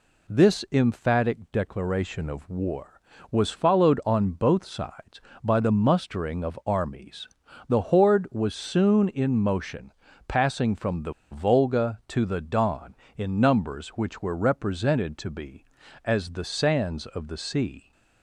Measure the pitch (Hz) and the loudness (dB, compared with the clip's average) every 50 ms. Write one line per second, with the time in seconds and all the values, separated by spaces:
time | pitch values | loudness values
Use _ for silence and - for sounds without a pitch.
0 | _ _ _ _ _ - 104 107 175 208 185 - - _ - 135 127 120 110 - | _ _ _ _ _ -4 4 6 6 6 6 2 -8 _ 2 2 4 2 2 0
1 | _ 127 120 120 117 117 110 - 98 _ - 110 95 _ - 98 92 92 92 95 | _ 2 2 2 2 0 -2 -4 -10 _ -4 -4 -4 _ -4 -4 -2 0 0 0
2 | 92 - - - 85 76 71 76 80 - 90 90 95 92 78 67 - - _ _ | -2 -4 -6 -8 -6 -6 -6 -8 -10 -8 -6 -4 -4 -4 -4 -6 -10 -16 _ _
3 | _ _ - - - _ - 113 107 - - - - 165 190 190 180 160 143 - | _ _ -20 -20 -12 _ 0 0 0 0 -2 0 2 4 4 6 6 4 4 2
4 | - 113 113 110 101 95 82 82 110 127 175 190 - - - - 87 - - - | 0 0 0 2 2 0 0 2 2 2 2 2 0 -8 -10 -10 -10 -10 -10 -20
5 | - _ _ - _ - - - - 110 110 113 113 113 107 104 104 135 165 180 | -20 _ _ -20 _ -20 -20 -6 -2 0 2 2 4 4 4 4 4 4 4 2
6 | - - - 95 82 78 80 90 85 82 85 - _ 107 101 95 87 73 69 62 | 0 -6 -6 -6 -4 -4 -4 -4 -4 -6 -6 -6 _ -2 -2 -2 -2 -4 -8 -12
7 | 64 - - - - - _ _ _ _ - - - - 120 113 101 - - 180 | -18 -20 -18 -18 -20 -20 _ _ _ _ -20 -20 -4 0 0 0 2 4 4 6
8 | 196 202 208 202 180 - - 110 110 104 - - - - - 175 190 202 208 214 | 6 6 4 2 0 -4 -4 -2 -2 -2 -4 -6 -14 -2 0 2 4 4 4 4
9 | 208 185 - 139 131 135 127 113 101 101 98 92 - - - - 69 67 _ _ | 2 0 0 -2 0 0 2 2 2 2 0 -2 -4 -8 -12 -14 -16 -18 _ _
10 | _ - - _ _ - - 127 131 139 - - 127 113 101 - - 101 90 82 | _ -20 -20 _ _ -2 0 2 2 2 0 -2 -2 -2 -2 -2 -2 -4 -4 -2
11 | 76 76 76 _ _ _ 71 73 80 101 117 135 139 127 123 120 117 117 110 - | -6 -8 -10 _ _ _ -12 -2 2 4 4 4 4 2 0 0 -2 -2 -4 -10
12 | _ - - 123 113 92 95 87 78 78 95 110 113 104 80 65 - - - _ | _ -6 -2 -2 -2 -2 -2 -6 -6 -4 -2 0 0 0 -2 -6 -12 -20 -20 _
13 | _ - _ - 101 98 95 98 120 135 135 110 82 71 69 71 - - - - | _ -20 _ -8 -6 -4 0 2 4 4 4 2 0 -2 -8 -10 -12 -12 -6 -4
14 | 110 98 - - - 92 85 85 98 131 139 _ - 104 95 87 104 135 156 127 | -4 -4 -6 -8 -6 -6 -4 0 0 0 -2 _ -4 -6 -4 -2 -2 0 0 0
15 | 95 78 76 - - 95 73 78 76 69 65 69 _ _ _ _ - - - - | -2 -4 -6 -10 -10 -10 -8 -8 -12 -12 -16 -20 _ _ _ _ -20 -20 -20 -10
16 | _ 110 113 104 85 90 85 90 85 - - - - 151 156 143 107 87 82 78 | _ -2 -2 -2 -2 -6 -8 -10 -8 -8 -6 -2 0 0 0 0 -2 -2 -4 -8
17 | - - - 92 78 76 82 78 - - - 147 127 82 65 - _ _ _ _ | -10 -10 -10 -10 -10 -8 -12 -12 -10 -6 -4 -4 -4 -4 -6 -14 _ _ _ _
18 | _ _ _ _ | _ _ _ _